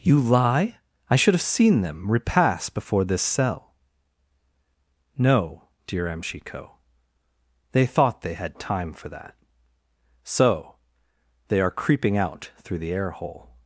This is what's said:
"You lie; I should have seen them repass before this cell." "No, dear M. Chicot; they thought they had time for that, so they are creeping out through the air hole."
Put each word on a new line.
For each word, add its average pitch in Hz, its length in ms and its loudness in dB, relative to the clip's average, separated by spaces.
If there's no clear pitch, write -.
"You 165 160 6
lie; 127 580 2
I 123 40 6
should 185 200 4
have 170 60 -2
seen 214 400 2
them 85 280 -6
repass 117 600 0
before 98 360 -2
this 92 160 -2
cell." - 540 -4
"No, 123 500 0
dear 87 220 -2
M. 82 140 -6
Chicot; - 500 -14
they 131 120 4
thought 127 380 0
they 85 140 -8
had 82 240 -10
time 90 340 -6
for - 160 -18
that, - 260 -18
so 104 520 0
they 98 120 2
are 92 100 0
creeping 113 440 0
out 90 360 -4
through 87 180 -8
the 82 140 -6
air 95 180 -4
hole." - 380 -14